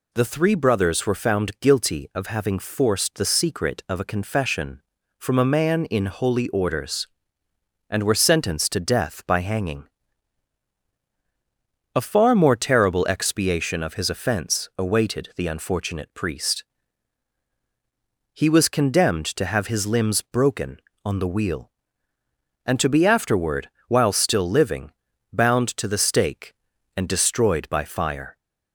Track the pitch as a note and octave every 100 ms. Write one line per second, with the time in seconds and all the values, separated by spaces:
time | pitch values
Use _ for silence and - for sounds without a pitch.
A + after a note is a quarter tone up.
0 | _ A2 A#2+ C#3+ F#3 G3+ C3+ A2 F2 E2
1 | - G2 A#2+ G#2 G#2 - C#3 C3+ - D2+
2 | C2+ F#2+ G2 A2+ G#2 F#2+ - - B2+ F#2+
3 | - - G2 - E3+ - D#2 - - F#2
4 | G2 G#2 G2 C#3+ B2+ - C#2 C#2 _ _
5 | _ _ - B2+ B2+ D3+ D#3+ E3 D#3+ G#2+
6 | G2 - B2+ B2 B2 G2 F2+ D#2 C2+ -
7 | - _ _ _ _ _ _ _ _ G#2+
8 | G#2 G#2+ - D#3+ G2 D2+ - G2 F2 A#2+
9 | D2+ - - F2+ F#2 A2 F2+ C#2+ C2+ _
10 | _ _ _ _ _ _ _ _ _ _
11 | _ _ _ _ _ _ _ _ _ -
12 | - G#3 A#3 A#3 D3+ A#2 - B2+ G2 F2+
13 | F2+ F#2+ - - F#2 E2+ - E2+ D#2+ -
14 | F2 E2+ - G#2+ - - - - F#2 A2
15 | A2 - - - F2 D#2+ - F2 - D#2+
16 | - - F#2 C2+ - - _ _ _ _
17 | _ _ _ _ _ _ _ _ _ _
18 | _ _ _ - D3+ D#3+ D3 - C#3 D3
19 | E3 E2 D#2 - F#2 G#2 G2+ A2 G2+ A#2
20 | A2 G#2 - A#2 C#3 - C2+ C2+ _ _
21 | G#2 G2 F#2 F#2+ G2+ C#2+ A#1+ _ _ _
22 | _ _ _ _ _ _ - B2+ C#3 D3+
23 | F3+ A3+ - G2 E2 C#2 - _ _ A#2+
24 | A2 - - G#2+ F2 A#2+ C#3+ C2+ D2+ _
25 | _ _ _ G2+ A#2+ B2 A#2+ - G#2 G2+
26 | - C3 E2+ - - _ _ _ _ -
27 | F#2 F#2 - - A2 D#2+ - D#2 D2+ -
28 | D#2+ C#2 C2 _ _ _ _